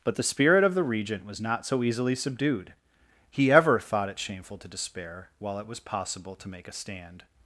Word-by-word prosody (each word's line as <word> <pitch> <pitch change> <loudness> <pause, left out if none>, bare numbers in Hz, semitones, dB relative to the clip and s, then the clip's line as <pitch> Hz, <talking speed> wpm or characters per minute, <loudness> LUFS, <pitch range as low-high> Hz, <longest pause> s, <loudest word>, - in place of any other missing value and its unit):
But - - -2
the - - -3
spirit 175 +8 +5
of 195 -2 +3
the 185 - +2
regent 110 - -4
was 105 0 -11
not 115 +1 -3
so 130 -2 -1
easily 125 +2 0
subdued. 130 -5 -3 0.6
He 135 -1 +2
ever 160 +1 +8
thought 100 -2 -3
it 100 - -12
shameful 100 0 -9
to - - -18
despair 90 0 -9
while 100 -1 -7
it 105 - -12
was 115 +1 -11
possible 95 +1 -7
to 100 - -15
make 90 -1 -16
a - - -15
stand. 90 -3 -12
105 Hz, 210 wpm, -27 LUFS, 95-130 Hz, 0.6 s, ever